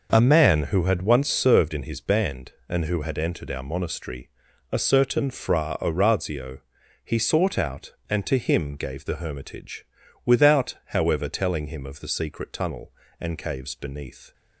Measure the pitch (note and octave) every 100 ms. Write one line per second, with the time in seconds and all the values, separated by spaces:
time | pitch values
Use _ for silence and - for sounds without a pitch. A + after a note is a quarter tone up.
0 | _ A2 A#2+ D#3+ A#2+ D#2 D2 G2 F2 F2
1 | F#2+ B2 C#3 - C3 G#2+ D#2 D2+ C2+ D2+
2 | - G#2+ F2+ C2 C2 _ _ F2 D#2+ F2
3 | D2+ D#2 E2 E2+ C#2+ C2+ C2 E2+ F2 -
4 | - B1+ - _ _ _ _ A#2+ - C3+
5 | C3+ A#2+ C3 - - E2+ D#2 D#2 F2 E2
6 | G#2 G#2+ - C#2+ C2 C2 _ _ _ _
7 | - A#2 - D#3+ F#3+ - D2 C#2 - _
8 | _ G#2 - C3 - B2 D2 C#2+ C#2 C#2
9 | - D2+ E2+ C#2+ C2 - G1+ - _ _
10 | - _ - A#2+ D3 D3+ - - _ F#2+
11 | E2 D2+ D2 - F#2 E2 D2 D2+ C2+ C#2
12 | D#2 - D#2+ - - - F2+ C2 A1+ _
13 | _ _ E2+ D#2+ E2 C2+ C2 - C#2 C#2
14 | C2+ - - _ _ _